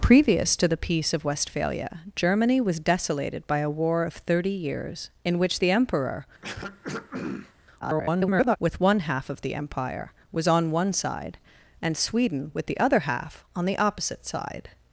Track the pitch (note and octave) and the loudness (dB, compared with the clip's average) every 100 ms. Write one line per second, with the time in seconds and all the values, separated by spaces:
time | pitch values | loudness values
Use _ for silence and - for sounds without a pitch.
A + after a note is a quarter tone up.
0 | - B3+ D4 F3+ - - E3+ D#3+ - E3 | 8 8 8 2 2 2 2 0 -2 -2
1 | D3+ D#3+ D3 D3 - D3 D3 C3 C#3 E3 | -2 -2 -2 -4 -4 -2 -4 -4 -6 -10
2 | F3 - F3 G#3 A#3 C4 A3 D#3+ D#3 F3+ | -12 -2 2 2 4 2 2 0 0 0
3 | - D3 C#3 - - D3 D3 D3+ D#3+ E3 | 0 -2 -4 -8 -2 -2 0 0 0 0
4 | E3 - - F3 F#3 G3 D3+ C3+ - E3+ | -2 -6 0 0 0 -4 -4 -4 -6 -10
5 | - _ F3 F3 F3+ - F3+ G3+ B3+ D#3 | -14 _ -2 2 2 2 4 4 2 2
6 | B2+ G#2 - - - - G3 F#3+ - - | 0 -4 -10 -14 -12 -10 -12 -12 -8 -8
7 | - C#4 - - - _ - - - D#3 | -8 -8 -6 -8 -12 _ -20 -10 -2 -2
8 | D3 F3+ F#3 F#3+ B3 G#3+ E3+ - F#3 G#3 | 0 0 2 4 4 2 0 2 4 4
9 | D3 C3+ - C3+ C3 A#2+ D3 - B2+ - | 0 -4 -4 -6 -6 -6 -6 -4 -4 -6
10 | - - - E3 E3 E3 E3 D#3+ G3 F3+ | -10 -16 -8 0 4 4 4 0 0 -2
11 | C3 - - - - - - - E3 D#3 | -4 -6 -8 -12 -20 -20 -20 -6 -4 -2
12 | - A3+ B3 C#3+ D3+ D#3 - - C4 B3+ | -2 0 0 0 -4 -6 -4 0 2 2
13 | C#3+ A#2+ D#3+ - _ F3+ F3+ G3 G#3 - | 2 -4 -6 -16 _ -4 -2 0 0 0
14 | - - - - - - - - _ | -8 -8 -8 -6 -6 -10 -14 -20 _